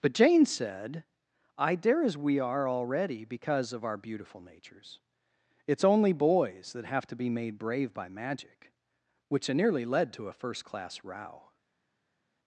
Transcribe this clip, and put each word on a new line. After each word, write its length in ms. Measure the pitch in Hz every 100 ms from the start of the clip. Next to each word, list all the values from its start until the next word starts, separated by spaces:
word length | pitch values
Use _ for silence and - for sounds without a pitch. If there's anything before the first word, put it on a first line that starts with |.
But 120 | 143
Jane 320 | 127 262 349
said, 580 | 294 - 110 95 113 160 - _ _ _ _ -
"I 180 | 147
dare 280 | 175 214 311
as 140 | 269 147
we 220 | 147 139
are 280 | 123 135 135
already 560 | 123 123 139 190 113
because 480 | 110 120 - 143 120
of 120 | 120
our 140 | 113 104
beautiful 440 | 107 107 98 98
natures. 580 | 87 82 - 95 - - _ _ _ _ _ _ -
It's 160 | 143
only 280 | 190 208 208
boys 640 | 156 147 180 120 92 -
that 120 | 123
have 200 | 117 135 -
to 80 |
be 140 | 120 123
made 300 | 117 117 104
brave 340 | 110 127 131
by 160 | - 90
magic", 640 | 98 123 143 - _ - _ _ _ _ _ _
which 200 | 139 -
nearly 380 | 139 226 156
led 260 | 117 143 147
to 140 | - 101
a 60 |
first 320 | - 127 113
class 380 | - 104 87 -
row. 480 | 95 95 92 80 - _ _ _ _ _ _ _ _ _